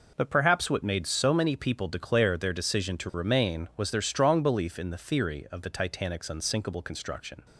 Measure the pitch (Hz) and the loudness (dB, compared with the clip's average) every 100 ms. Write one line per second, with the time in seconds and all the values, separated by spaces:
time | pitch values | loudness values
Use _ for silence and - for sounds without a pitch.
0 | - - 135 143 156 175 - 139 101 98 | -14 -4 0 4 4 4 2 0 2 0
1 | 85 - 131 165 165 139 127 120 92 87 | 0 2 4 4 2 0 -2 0 -2 -4
2 | - 117 107 87 95 87 - 107 90 87 | 2 4 4 2 -2 -2 0 0 -2 -4
3 | 90 87 92 131 104 82 85 - 104 110 | -4 -4 0 2 2 -2 -6 -4 -2 0
4 | - - 139 165 147 117 87 - 90 87 | -2 2 4 4 4 2 0 -4 -6 -6
5 | - 151 92 73 - 92 90 - 92 - | -2 0 0 -4 -8 -10 -8 -4 -4 -2
6 | 92 85 - 80 - 110 104 87 - 80 | -4 -4 -6 -6 -2 -2 -2 -6 -8 -8
7 | - 67 - - - | -8 -10 -10 -16 -20